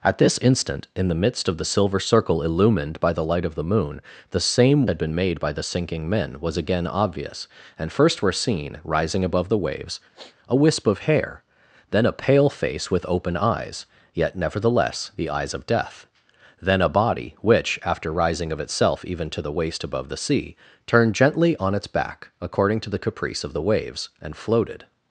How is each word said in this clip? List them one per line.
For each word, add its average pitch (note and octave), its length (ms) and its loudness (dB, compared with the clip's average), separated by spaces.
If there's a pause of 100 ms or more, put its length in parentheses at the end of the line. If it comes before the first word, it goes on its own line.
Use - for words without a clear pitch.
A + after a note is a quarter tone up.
At G2 140 2
this D3 220 4
instant, A#2+ 560 2
in F#2 140 0
the E2+ 60 2
midst G2+ 320 0
of E2 120 -2
the E2+ 60 -4
silver G2 340 2
circle F#2 420 2
illumined E2 580 2
by E2 140 2
the D#2+ 120 -2
light E2+ 200 0
of E2 80 -4
the D#2 100 -6
moon D#2+ 380 -2 (300)
the F#2+ 80 0
same C3 480 4
had F2+ 100 0
been D#2+ 180 -2
made F2 240 0
by D2+ 140 -2
the D2 100 -6
sinking E2 460 -4
men D2+ 320 -2
was E2 160 -4
again F2 320 -2
obvious, F2 580 -4 (320)
and D#2+ 140 -6
first D#3+ 300 4
were F#2+ 100 4
seen, D#2+ 520 -4
rising D#2+ 420 0
above F2+ 240 0
the A2 80 2
waves, C#2+ 420 -6 (480)
a A#2+ 80 2
wisp D3+ 300 4
of G2+ 140 2
hair, - 440 0 (460)
then G#2+ 160 2
a F#2+ 80 2
pale C#3 380 4
face - 400 -4
with F2+ 180 0
open F2 260 0
eyes, E2+ 520 -2 (260)
yet, D#2+ 220 -2
nevertheless, F#2+ 800 0
the D#2+ 140 -4
eyes C#2+ 260 -4
of C2+ 100 -10
death; - 400 -2 (560)
then F#2+ 220 4
a E2 60 4
body, D#2+ 520 0
which, F#2+ 420 2
after E2 300 -4
rising E2 400 -2
of D2+ 80 -6
itself D2 440 0
even E2 260 -6
to - 100 -6
the D2+ 100 -6
waist E2 320 -4
above C#2 260 -8
the C#2 80 -8
sea, - 380 -4 (300)
turned A2+ 300 4
gently D#3 420 4
on F#2+ 160 0
its G2+ 140 -4
back, - 420 -6 (120)
according G2+ 380 0
to G#2 120 -8
the G2 80 -4
caprice - 440 -6
of C#2 100 -10
the D#2+ 80 -2
waves, D#2 500 -2 (100)
and D#2 160 -12
floated. - 480 -2 (260)